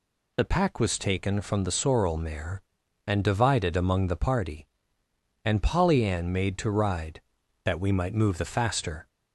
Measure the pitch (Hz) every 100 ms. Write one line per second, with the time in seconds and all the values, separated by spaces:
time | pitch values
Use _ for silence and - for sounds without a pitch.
0 | _ _ _ - 110 165 196 - 110 -
1 | - 92 101 101 - 101 92 - 139 127
2 | 92 80 80 76 78 98 _ _ _ _
3 | - 104 98 98 127 135 92 87 92 92
4 | 95 87 - 127 82 78 - _ _ _
5 | _ _ _ _ 110 107 - 165 180 143
6 | 107 90 87 92 95 95 113 101 104 87
7 | 80 - _ _ _ _ - 85 98 98
8 | 98 110 107 92 - - 117 - - 80
9 | - _ _